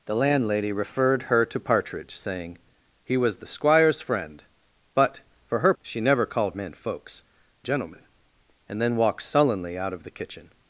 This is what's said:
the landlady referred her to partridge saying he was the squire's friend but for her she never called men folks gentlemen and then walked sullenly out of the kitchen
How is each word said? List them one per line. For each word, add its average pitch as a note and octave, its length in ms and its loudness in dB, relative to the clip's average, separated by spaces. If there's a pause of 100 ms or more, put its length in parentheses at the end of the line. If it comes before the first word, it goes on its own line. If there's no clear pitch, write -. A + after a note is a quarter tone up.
the G#2+ 100 -4
landlady A2 560 2
referred C3 520 0
her A#2 220 4
to - 140 -8
partridge F#2 560 -2
saying F2+ 420 -8 (460)
he B2+ 140 -2
was A#2+ 200 0
the - 100 -16
squire's D#3 540 4
friend D#2+ 420 -6 (520)
but C3+ 260 2 (240)
for A#2 140 -2
her D#3+ 220 4
she - 200 -8
never B2 240 4
called G2+ 320 -2
men F#2+ 180 -8
folks - 520 -10 (360)
gentlemen G#2 420 -4 (680)
and G#2+ 120 -4
then A#2+ 140 2
walked A2+ 280 2
sullenly G2 540 0
out F#2 160 -4
of E2 100 -12
the - 80 -14
kitchen - 400 -12 (180)